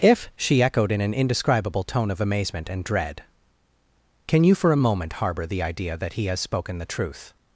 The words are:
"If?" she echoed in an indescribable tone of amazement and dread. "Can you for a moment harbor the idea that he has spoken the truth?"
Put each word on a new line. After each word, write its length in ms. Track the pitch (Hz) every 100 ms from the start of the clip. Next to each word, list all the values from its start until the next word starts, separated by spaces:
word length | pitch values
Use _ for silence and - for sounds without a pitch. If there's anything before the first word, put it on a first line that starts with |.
"If?" 280 | 196 240 -
she 280 | - - 135
echoed 280 | 127 - 104
in 80 | 104
an 140 | 101
indescribable 720 | 117 131 123 - - 95 95
tone 260 | - 127 107
of 100 | 90
amazement 500 | 104 101 98 85 80
and 140 | 92
dread. 400 | 90 101 76 - - _ _ _ _ _ _ _ _ _ -
"Can 160 | 160
you 120 | 170
for 160 | 196 175
a 60 | 147
moment 360 | 123 98 80
harbor 320 | - 98 87
the 160 | 82 95
idea 340 | 82 82 87
that 180 | 82 87
he 120 | -
has 140 | 98 92
spoken 400 | - 98 - 87
the 60 |
truth?" 480 | 82 - 87 - - _ _